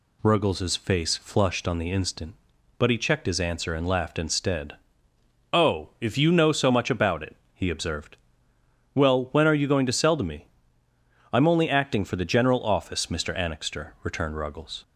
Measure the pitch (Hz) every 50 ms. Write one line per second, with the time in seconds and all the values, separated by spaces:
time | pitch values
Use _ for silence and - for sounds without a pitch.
0 | _ _ _ _ - 110 107 104 104 98 90 - 95 85 - - - - 98 87
1 | 82 - - - - - - 107 101 90 - - - 92 87 85 82 85 92 98
2 | 92 - - - 80 80 - _ _ _ _ _ _ _ _ _ 123 120 123 110
3 | - - 156 143 - - 87 90 90 85 85 80 - 87 82 80 85 90 92 90
4 | 82 80 - - 82 78 - - - 104 90 78 73 73 - _ _ _ _ _
5 | _ _ _ _ _ _ _ _ _ _ - 170 165 135 95 78 76 - _ _
6 | 120 110 107 139 147 160 180 170 156 156 147 - - 135 123 120 - - 131 98
7 | 110 98 85 76 76 - - _ _ _ _ _ 98 90 82 76 - 85 76 76
8 | - - - _ _ _ _ _ _ _ _ _ _ _ _ _ _ _ _ 135
9 | 143 135 127 131 127 127 - 147 156 156 156 147 143 135 143 139 131 123 117 -
10 | - 156 170 147 104 82 76 76 - _ _ _ _ _ _ _ _ _ _ _
11 | _ _ _ _ _ _ - 117 143 165 170 165 165 - 135 139 135 - - 107
12 | 92 - - 90 90 85 - 117 123 131 127 123 - 110 98 85 - - - -
13 | - - 85 82 - - 80 - 90 82 78 - - - - 78 73 - - _
14 | - 85 - - 85 78 76 78 76 73 73 82 80 - - - - _ _